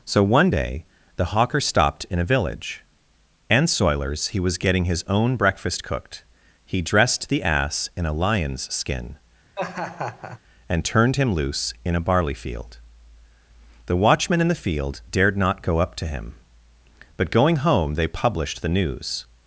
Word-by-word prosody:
So 105 - +3
one 130 - +5
day 65 - -2 0.3
the - - 0
hawker - - +1
stopped - - +2
in 90 - -5
a 85 - +1
village; 130 +7 -2 0.7
and - - +5
soilers 70 0 +1
he 100 - -3
was 90 0 0
getting 90 -1 +1
his 85 -1 -2
own 115 +6 +2
breakfast 95 -2 0
cooked, - - -8 0.4
he 95 - -3
dressed 105 +8 +3
the 140 +1 0
ass 75 -2 0
in 85 - -3
a 75 - -2
lion's 80 - -2
skin, - - -5 1.5
and 85 -2 -1
turned 120 +4 +3
him 135 -6 +2
loose 70 -4 -2
in 85 -1 -1
a - - -1
barley 90 0 +1
field. - - -11 1.1
The 90 - 0
watchmen 155 - +4
in 165 - +3
the 175 -2 -1
field 70 -7 -4
dared 100 +1 +3
not 100 0 0
go 85 -2 0
up 90 +1 -1
to - - -6
him; 75 -3 -9 0.8
but - - -1
going 165 +3 +5
home, 110 - +2
they 80 0 0
published - - -2
the 85 - -3
news. 90 -5 -2
90 Hz, 160 wpm, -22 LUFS, 80-110 Hz, 1.5 s, one